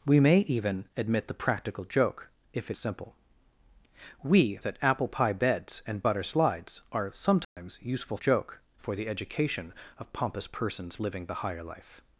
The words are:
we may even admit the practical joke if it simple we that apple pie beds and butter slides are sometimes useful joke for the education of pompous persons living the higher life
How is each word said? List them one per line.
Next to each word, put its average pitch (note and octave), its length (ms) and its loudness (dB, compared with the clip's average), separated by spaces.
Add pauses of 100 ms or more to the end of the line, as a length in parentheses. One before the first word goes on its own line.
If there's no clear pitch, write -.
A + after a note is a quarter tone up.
we C#3+ 160 6
may D3+ 200 8
even G#2 480 -2 (100)
admit A2+ 300 0
the G2+ 80 -6
practical G2+ 500 -2
joke - 440 0 (240)
if - 180 -6
it - 60 -4
simple - 420 -6 (1040)
we C3 380 4
that - 220 -6
apple C3 240 2
pie A2 260 0
beds G2 540 0
and G#2+ 160 -4
butter G2+ 220 0
slides G#2+ 580 0 (100)
are G2+ 220 -4
sometimes - 720 0
useful B2 340 -4
joke - 440 0 (220)
for G#2 120 -4
the G#2+ 140 -6
education G#2+ 640 -4 (260)
of - 140 -12
pompous G#2 360 -4
persons F#2+ 520 -6
living F#2+ 260 -4
the F2+ 140 -6
higher E2+ 240 -6
life - 380 -16 (180)